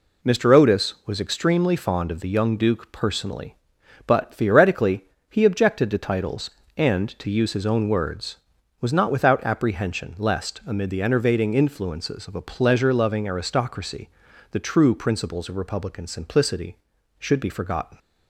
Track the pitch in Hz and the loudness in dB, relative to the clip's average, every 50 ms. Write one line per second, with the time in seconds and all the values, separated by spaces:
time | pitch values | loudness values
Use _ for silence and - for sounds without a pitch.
0 | _ _ _ _ _ 131 120 - - 120 131 151 151 117 98 92 - - - _ | _ _ _ _ _ 0 0 2 6 8 8 8 8 8 4 2 0 -6 -8 _
1 | _ - 104 98 98 - - - - 170 170 175 175 180 180 170 - 107 92 90 | _ -8 -6 -6 -6 -8 -6 -2 0 0 2 2 2 0 0 -2 -2 -2 -2 -2
2 | 85 87 85 85 92 92 98 107 110 117 110 104 113 113 117 - - _ - - | -2 -4 -6 -6 -6 -2 0 0 0 0 0 2 2 0 0 0 -6 _ -8 -4
3 | - 107 - - - 98 - 62 - - - _ _ _ _ _ _ _ - - | -4 -2 -2 -4 -8 -8 -10 -10 -12 -16 -18 _ _ _ _ _ _ _ -20 -20
4 | - - - 107 - - - - 113 101 104 139 180 196 185 - 117 98 95 110 | 0 2 2 2 2 -6 -4 -2 0 6 8 8 8 8 4 2 2 2 2 0
5 | _ _ _ _ _ _ - 220 220 208 180 - 226 208 - - 131 104 104 98 | _ _ _ _ _ _ 0 4 4 4 4 4 2 2 2 0 -2 0 0 -4
6 | - - 98 92 92 78 - - - - _ _ _ _ _ - 156 135 101 90 | -2 -2 -2 -2 -2 -4 -6 -8 -10 -14 _ _ _ _ _ 0 0 2 2 0
7 | 101 113 - _ - 101 101 110 113 104 - 101 95 107 113 117 107 104 107 92 | -2 -4 -8 _ -6 -2 0 0 0 0 -2 -4 -2 0 0 0 0 0 0 0
8 | 78 73 76 - - - - _ _ _ _ _ _ _ _ _ - 120 131 175 | 0 -4 -6 -10 -14 -14 -16 _ _ _ _ _ _ _ _ _ -4 -2 0 0
9 | 202 - 143 135 - 135 135 - - 113 110 - - 117 104 85 104 90 87 - | 0 0 -2 2 4 2 2 2 0 -4 -4 -2 -2 -2 -2 -2 -6 -6 -6 -8
10 | - - 82 90 104 110 92 - - - - - - - 107 98 98 95 95 95 | -12 -12 -10 -4 -2 -2 -2 -2 -6 -10 -14 -14 -10 -6 -6 -4 -4 -4 -4 -4
11 | 98 113 127 123 110 120 120 113 110 107 107 131 147 143 139 - 98 90 80 - | -2 0 0 0 2 0 0 2 0 0 2 2 0 0 -2 -6 -8 -8 -6 -8
12 | - - - - - - 98 - - - - - 127 120 127 113 123 131 131 120 | -10 -12 -12 -12 -14 -12 -12 -12 -12 -12 -4 0 2 2 2 2 2 0 2 2
13 | 113 107 107 107 104 101 90 90 87 - - 135 117 120 - 104 90 - - - | 0 0 -2 -2 -4 -4 -4 -4 -6 -2 -4 -4 -4 -4 -10 -10 -10 -10 -12 -12
14 | - _ _ _ _ _ - - - _ - 104 - - - 170 156 127 110 - | -14 _ _ _ _ _ -20 -20 -20 _ -8 -6 -6 0 4 4 6 6 4 2
15 | - 120 110 - - 87 85 87 - - 92 98 92 - 107 98 92 95 - - | -2 -4 -2 -2 -4 -8 -8 -8 -8 -8 -8 -8 -6 -6 -6 -6 -6 -8 -10 -12
16 | 87 - - 90 80 - - 147 139 - - - 87 90 - _ _ _ _ _ | -12 -12 -12 -12 -12 0 0 0 0 0 -4 -8 -10 -12 -14 _ _ _ _ _
17 | _ _ _ _ - - 143 135 - 95 - - 92 - 87 80 - _ - _ | _ _ _ _ -2 -2 0 0 0 -6 -6 -6 -6 -4 -4 -6 -6 _ -16 _
18 | _ _ _ _ _ | _ _ _ _ _